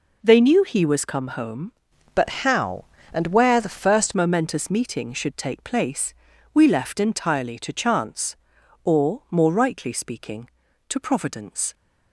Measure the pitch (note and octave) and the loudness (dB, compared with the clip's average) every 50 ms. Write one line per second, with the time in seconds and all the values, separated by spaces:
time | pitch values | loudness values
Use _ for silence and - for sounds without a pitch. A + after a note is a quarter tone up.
0 | _ _ _ _ - G#3 A3+ A#3 A#3+ C4+ D#4 G4 G4 - - G#3 E3+ D3 D3 C#3 | _ _ _ _ 6 8 8 8 8 6 6 4 4 2 2 0 2 2 2 0
1 | - - - C#3 C3 B2+ - - A#2 A2+ A2 B2 E3 A#3 _ _ _ _ _ _ | -2 -4 -6 -6 -6 -6 -8 -10 -10 -10 -10 -12 -12 -14 _ _ _ _ _ _
2 | _ _ _ F#3+ - - - - - C4+ B3+ F#3+ A#2 F#2 F2+ - - _ _ _ | _ _ _ 0 0 0 -2 -4 -2 -2 0 0 -2 -4 -8 -12 -14 _ _ _
3 | - - - E3 E3+ E3 F3+ A3+ B3 B3+ A#3+ A#3+ A3 F#3+ - - - F#3+ G#3 A3 | -20 -8 -6 -4 -4 0 2 2 4 4 2 2 0 -4 -12 -2 2 2 2 2
4 | G#3 - - F#3+ F3 F3 F3 E3+ D#3+ - - D3+ - - F#3 A3+ B3 - - - | 0 0 -2 0 0 2 0 0 -2 -2 -4 -6 -4 -2 -2 -2 -2 -4 -6 -8
5 | A2+ - A#3 - - D3 - - - C#3 B2+ - _ - - A#3+ F3+ B2 C#3+ - | -8 -6 -8 -6 -6 -6 -6 -6 -8 -8 -8 -8 _ -4 -2 -2 -2 -2 -4 -6
6 | - - - _ _ _ _ _ _ _ _ D4 D#4 C#4+ F3+ C3 B2+ - - - | -8 -8 -10 _ _ _ _ _ _ _ _ 4 6 6 4 2 0 -4 -4 -2
7 | G3+ A3+ G#3 - - E3+ D3+ C#3 B2+ A#2+ A#2 A2+ - - - - - A#3+ A3 D#3 | -2 -2 -2 -2 -2 -2 -2 -2 -2 -6 -10 -10 -10 -10 -8 -4 -2 0 0 0
8 | A2+ G#2 - - - - - _ _ _ _ _ _ _ _ _ _ F3+ D#3+ D3+ | -2 -4 -8 -8 -8 -8 -10 _ _ _ _ _ _ _ _ _ _ 2 2 4
9 | C#3+ D3 G3+ C#4 _ _ F3+ E3+ D#3+ D#3+ E3 G#3+ B3+ C4 - - - B2+ A#2 - | 4 2 -2 -4 _ _ 2 2 2 4 4 2 0 0 -2 -6 -10 -8 -8 -8
10 | - - B2 - - - G#2+ A2 A#2+ - _ _ _ _ _ _ _ _ - C4+ | -10 -10 -12 -12 -10 -12 -12 -12 -14 -18 _ _ _ _ _ _ _ _ -8 -8
11 | - - C4+ G3 - C#3 - A2+ G#2 F#2 _ - - - - _ _ _ _ _ | -2 -2 -2 -2 -2 -6 -8 -8 -14 -12 _ -8 -8 -8 -8 _ _ _ _ _
12 | _ _ | _ _